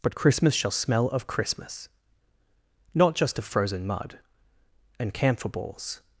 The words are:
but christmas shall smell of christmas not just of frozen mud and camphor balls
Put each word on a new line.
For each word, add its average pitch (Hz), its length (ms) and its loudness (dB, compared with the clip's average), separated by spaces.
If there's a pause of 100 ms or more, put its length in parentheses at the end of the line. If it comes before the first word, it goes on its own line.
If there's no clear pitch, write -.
but - 140 0
christmas 151 380 4
shall - 180 -2
smell 120 380 0
of 127 180 -4
christmas - 600 -6 (1040)
not 165 220 4
just - 220 0
of - 80 -4
frozen 98 400 -2
mud - 340 -6 (800)
and 107 140 -4
camphor 131 360 0
balls - 520 -10 (200)